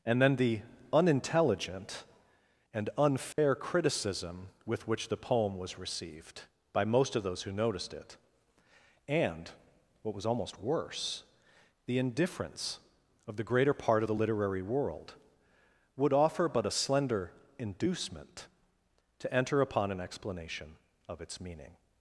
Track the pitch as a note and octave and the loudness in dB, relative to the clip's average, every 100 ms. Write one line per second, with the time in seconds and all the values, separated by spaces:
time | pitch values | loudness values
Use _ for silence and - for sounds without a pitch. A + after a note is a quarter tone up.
0 | - B2 C3+ C3+ B2+ G#2+ - - - C#3+ | 2 6 6 6 2 2 -6 -20 2 4
1 | F3 C#3 - E3 D#3 F#2+ - F#2 G2+ - | 6 4 2 2 4 2 -2 -8 -10 -14
2 | - _ _ _ _ _ _ A2 G#2 - | -16 _ _ _ _ _ _ -4 -2 2
3 | D3 C3 - - D3 B2+ - F3 D#3 - | 2 2 -2 2 2 2 0 0 0 0
4 | G#2 F2+ F2 F2+ F#2+ _ - A2+ - A2+ | -4 -4 -8 -10 -14 _ -6 -4 -2 -4
5 | - G2+ - B2 G#2 F#2+ F#2 - F#2 - | -2 -6 0 0 0 -2 -8 -10 -8 -8
6 | E2+ D#2 - - - _ _ - G#2 A#2+ | -10 -14 -16 -18 -20 _ _ 0 4 4
7 | C3+ A#2+ F#2+ F2+ G#2 G2 A#2 F#2 - D2 | 4 2 0 -4 -6 0 0 0 -6 -12
8 | - - _ _ _ _ _ _ _ _ | -14 -20 _ _ _ _ _ _ _ _
9 | - D3+ A#2+ E2 F2 - - _ _ _ | -2 0 0 -2 -12 -18 -20 _ _ _
10 | A2 G2+ G#2+ A#2+ F2 F#2 G#2 D3+ F2 - | -8 -4 -2 -2 -2 -6 -4 -4 -4 -8
11 | - - - _ _ _ _ _ - B2+ | -6 -8 -14 _ _ _ _ _ -4 -2
12 | B2+ A#2 F3+ - E2+ - - - _ _ | 0 0 -2 -2 -8 -6 -8 -8 _ _
13 | _ _ - G#2+ G#2 B2 C3+ C#3 - A2 | _ _ -10 -8 0 2 4 2 2 2
14 | A2 A2 A2 G#2+ G2+ F#2+ F#2 C3 A2+ D2+ | 2 0 0 0 0 -2 -2 -2 -2 -6
15 | D#2 - _ _ _ _ _ _ _ - | -14 -20 _ _ _ _ _ _ _ 0
16 | C#3+ C3+ D#3 - E3+ A#2+ G2+ - - C#3 | 4 6 4 4 2 2 0 0 2 2
17 | C#3 G#2+ F2 - - - A2 F#2 F3+ F3 | 4 0 -2 -12 -20 -8 -8 0 0 0
18 | - E2 C#2 - - _ _ _ _ _ | -6 -10 -16 -18 -20 _ _ _ _ _
19 | _ _ - B2+ B2+ C#3+ C3+ A2+ G2+ F#2+ | _ _ 0 0 2 2 2 2 0 -2
20 | F2+ - A2 F2 E2 - D#2 D#2+ _ _ | -6 -8 -8 -8 -8 -12 -12 -20 _ _
21 | - E2+ E2 - F2+ D#2+ B1+ F2 _ _ | -14 -12 -10 -12 -12 -12 -16 -20 _ _